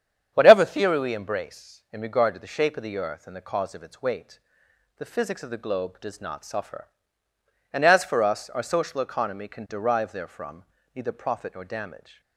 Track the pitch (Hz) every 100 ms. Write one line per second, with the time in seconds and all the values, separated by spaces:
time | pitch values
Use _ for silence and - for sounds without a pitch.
0 | _ _ _ - 151 214 170 311 196 156
1 | 131 110 98 101 82 - - - _ 110
2 | 110 123 113 90 101 - 151 147 110 98
3 | 82 78 - 92 - 104 92 87 80 -
4 | 127 98 - - _ _ _ _ _ _
5 | 147 - 226 - 131 117 117 95 92 -
6 | 104 - 95 73 - 107 - - - _
7 | _ _ _ _ _ _ _ 139 156 180
8 | - 131 104 107 - 127 117 170 156 -
9 | 127 - 110 98 104 - 104 107 113 117
10 | 107 98 85 - 76 80 _ _ _ 131
11 | 120 113 135 117 95 95 92 110 101 -
12 | - - _